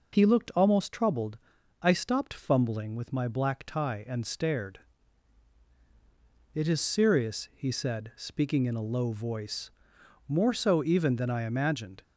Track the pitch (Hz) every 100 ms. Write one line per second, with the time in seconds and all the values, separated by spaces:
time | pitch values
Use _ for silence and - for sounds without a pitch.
0 | _ - 208 233 - - 202 202 - -
1 | 226 127 107 110 _ _ _ _ 175 180
2 | - 254 - - - 131 120 110 110 113
3 | 117 131 123 117 135 135 - 160 143 104
4 | 107 123 113 - 160 139 98 - _ _
5 | _ _ _ _ _ _ _ _ _ _
6 | _ _ _ _ _ 156 156 160 - -
7 | 220 160 113 - - _ 135 - 135 113
8 | 110 - - - 143 147 123 117 110 123
9 | 120 107 117 110 107 - - _ _ _
10 | - _ - 151 233 233 214 165 143 180
11 | 156 120 123 120 113 123 147 143 101 92
12 | _